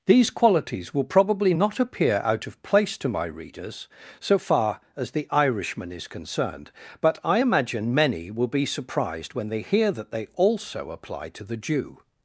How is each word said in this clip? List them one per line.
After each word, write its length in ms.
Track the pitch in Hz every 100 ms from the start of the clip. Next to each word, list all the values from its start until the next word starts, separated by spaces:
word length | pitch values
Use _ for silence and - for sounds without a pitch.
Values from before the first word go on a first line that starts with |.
| -
These 240 | 247 240
qualities 640 | - 233 175 - 101 87
will 80 | 143
probably 500 | 135 190 196 202 202
not 260 | 165 202 -
appear 440 | 247 - 147 101
out 240 | 110 113 -
of 140 | -
place 340 | - 202 214 -
to 100 | 135
my 160 | 92
readers 640 | 85 80 78 90 95 - - - - -
so 180 | - 196
far 400 | - 143 107 98 _
as 160 | - 127
the 160 | 156 147
Irishman 640 | 147 143 110 90 - 87
is 160 | 87 -
concerned, 640 | - 80 - 117 73 73 - - -
but 180 | 160 -
I 140 | 160 202
imagine 580 | 262 175 120 113 110
many 340 | 131 151 87 87
will 180 | 110 120
be 200 | 143 139
surprised 640 | - 131 - 104 82 -
when 160 | 120 107
they 140 | 110
hear 280 | - 208 214
that 220 | 117 107
they 160 | 113 104 -
also 560 | 196 226 - 95 71
apply 380 | 82 - 76 76
to 160 | - 101
the 120 | 113
Jew. 440 | 104 147 71 67 _ _